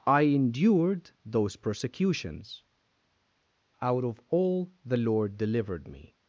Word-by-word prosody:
I 140 +2 +6
endured 165 - +3
those 110 -2 -1
persecutions. 120 - -4 1.2
Out 125 +1 0
of 120 -1 -5
all 185 +1 +1
the 125 0 -1
Lord 110 -3 0
delivered 105 - -3
me. 70 +3 -19
125 Hz, 105 wpm, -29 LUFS, 110-165 Hz, 1.2 s, I